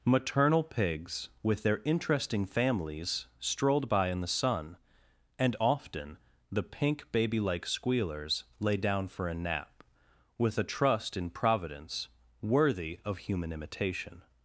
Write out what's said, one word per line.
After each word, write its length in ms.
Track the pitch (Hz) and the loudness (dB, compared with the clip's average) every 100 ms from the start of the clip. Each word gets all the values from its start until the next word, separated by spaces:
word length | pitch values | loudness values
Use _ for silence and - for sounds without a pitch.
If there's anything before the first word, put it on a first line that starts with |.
Maternal 600 | - 131 131 139 143 160 | 4 2 4 4 4 4
pigs, 640 | 160 - 92 80 85 - - _ | 0 0 0 0 -6 -10 -12 _
with 220 | 110 107 | 0 2
their 180 | 110 104 | 2 2
interesting 640 | 147 165 - 143 - 110 | 2 0 2 0 0 -2
families, 800 | 95 - 127 110 80 78 82 - - _ | 0 0 0 0 -2 -6 -6 -6 -8 _
strolled 480 | - - 139 143 127 | -6 0 2 2 2
by 200 | 101 92 | 2 2
in 120 | 90 | 0
the 80 | 87 | -2
sun; 480 | - 131 98 78 90 _ _ _ _ _ - | 0 0 0 -4 -14 _ _ _ _ _ 0
and 200 | 127 110 | 0 2
often 600 | 117 143 - 78 73 76 _ _ _ | 2 2 -4 -10 -8 -14 _ _ _
the 100 | 104 | -4
pink, 480 | 92 - 143 147 - | -2 -2 0 0 -2
baby 280 | 113 113 113 | 0 2 2
like 260 | 101 87 - | 0 -2 -4
squealers 760 | - 127 127 92 76 76 - - _ | -4 0 0 0 -4 -6 -6 -8 _
lay 160 | 104 101 | 0 2
down 320 | 101 98 95 | 2 0 -2
for 220 | - 90 | -4 -4
a 40 | |
nap, 480 | 82 85 78 - _ - _ _ _ _ - | -2 -2 -4 -6 _ -20 _ _ _ _ 0
with 200 | 117 104 | 0 2
a 60 | |
trust 520 | 98 - 139 110 - 98 | -2 2 2 2 -2 -6
in 140 | 87 | -6
Providence 800 | - 113 113 82 73 76 - - _ _ _ | 0 2 2 -2 -10 -10 -10 -10 _ _ _
worthy 580 | 107 131 151 95 80 85 104 | 0 4 4 2 -4 -4 -6
of 140 | 95 | -6
human 340 | - 95 82 | -2 -2 -2
imitation. 680 | 80 76 - 98 90 - 87 - _ | -6 -8 -2 -2 -2 -10 -14 -20 _